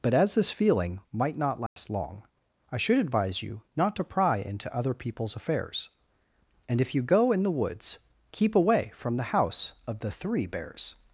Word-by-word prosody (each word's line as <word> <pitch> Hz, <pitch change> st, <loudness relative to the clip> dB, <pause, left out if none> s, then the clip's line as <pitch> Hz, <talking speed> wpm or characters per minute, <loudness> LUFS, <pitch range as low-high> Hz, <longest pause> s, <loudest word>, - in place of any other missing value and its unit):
But 120 Hz, -1 st, +1 dB
as 190 Hz, +8 st, +5 dB
this 220 Hz, -4 st, +5 dB
feeling 90 Hz, -, +2 dB
might 135 Hz, +7 st, -1 dB
not 135 Hz, -5 st, -1 dB
last 115 Hz, -2 st, -5 dB
long, 100 Hz, 0 st, -6 dB, 0.5 s
I 125 Hz, -, -3 dB
should 230 Hz, -, +4 dB
advise 105 Hz, -, +1 dB
you 110 Hz, 0 st, -10 dB
not 185 Hz, +6 st, +2 dB
to 185 Hz, -, -1 dB
pry 180 Hz, -, +2 dB
into 100 Hz, +5 st, -7 dB
other 125 Hz, +1 st, -1 dB
people's 115 Hz, -3 st, -6 dB
affairs; -, -, -3 dB, 0.8 s
and 120 Hz, 0 st, +1 dB
if 130 Hz, -, 0 dB
you 135 Hz, -, +2 dB
go 210 Hz, -, +5 dB
in 190 Hz, -4 st, +2 dB
the 200 Hz, -, +2 dB
woods 145 Hz, -9 st, -1 dB, 0.3 s
keep 215 Hz, 0 st, +1 dB
away 210 Hz, +4 st, +5 dB
from 120 Hz, -1 st, -3 dB
the 125 Hz, -3 st, -2 dB
house -, -, +1 dB
of 110 Hz, -2 st, -6 dB
THE 110 Hz, -, -4 dB
THREE 90 Hz, -, -3 dB
BEARS. -, -, -5 dB
125 Hz, 190 wpm, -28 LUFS, -, 0.8 s, as